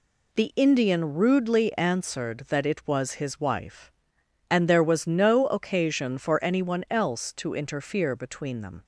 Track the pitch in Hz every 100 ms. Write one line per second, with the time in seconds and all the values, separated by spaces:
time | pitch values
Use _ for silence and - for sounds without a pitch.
0 | _ _ _ - 220 - 277 254 214 175
1 | 160 147 226 277 220 226 226 - 175 185
2 | - 135 117 113 135 143 143 160 - 139
3 | 131 - 143 - 147 107 - - - _
4 | _ _ _ _ _ 175 170 170 156 165
5 | - 170 208 240 269 - - 185 160 151
6 | 131 131 - 156 175 185 180 175 - 226
7 | 180 117 - - 165 123 147 147 - 202
8 | 156 120 127 - 143 120 98 85